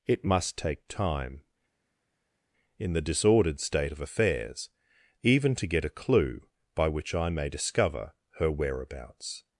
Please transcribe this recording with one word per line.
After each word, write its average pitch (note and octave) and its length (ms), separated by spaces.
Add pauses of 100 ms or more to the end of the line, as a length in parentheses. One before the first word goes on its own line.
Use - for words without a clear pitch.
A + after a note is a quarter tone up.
It - 180
must F#2+ 320
take - 300
time, C#2 560 (1300)
in F2 160
the E2 80
disordered E2 580
state D2 320
of D2 80
affairs, C#2 680 (520)
even C3 340
to - 100
get D#2+ 180
a D2+ 60
clue D2+ 560 (280)
by D#2+ 140
which D2+ 260
I E2+ 160
may D2 200
discover D#2 640 (240)
her D#2+ 140
whereabouts." C2+ 920 (140)